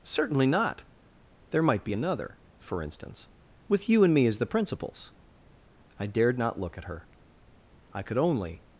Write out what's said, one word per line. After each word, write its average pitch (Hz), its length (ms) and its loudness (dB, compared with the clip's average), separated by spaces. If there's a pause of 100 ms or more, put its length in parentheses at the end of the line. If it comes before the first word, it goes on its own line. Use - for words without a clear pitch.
"Certainly 135 440 0
not. 180 380 0 (640)
There 160 100 2
might 135 220 2
be - 100 -4
another, 127 500 -6 (180)
for 87 260 -8
instance, - 440 -14 (420)
with 196 180 0
you 226 160 6
and 170 100 6
me 131 140 6
as 107 120 0
the 120 60 0
principals." - 680 -6 (840)
I 101 80 -6
dared 117 320 2
not 117 220 -2
look 87 180 -6
at 82 80 -14
her; 82 220 -12 (880)
I 98 100 -6
could 113 140 -2
only 110 480 -2 (140)